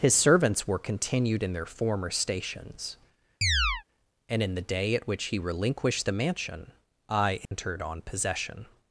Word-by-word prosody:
His 140 -4 +8
servants 145 - +7
were 95 -3 0
continued 110 +2 0
in 95 - -2
their 80 -2 -5
former 105 -6 -2
stations, - - -3 1.3
and 115 -1 +1
in 95 -3 -2
the 90 - -4
day 95 +4 -1
at 120 - 0
which 100 -3 -2
he 105 - -2
relinquished 105 - 0
the - - +1
mansion, 145 - -3 0.4
I 100 -3 +2
entered - - -6
on 80 +1 -7
possession. - - -3
105 Hz, 150 wpm, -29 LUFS, 95-120 Hz, 1.3 s, His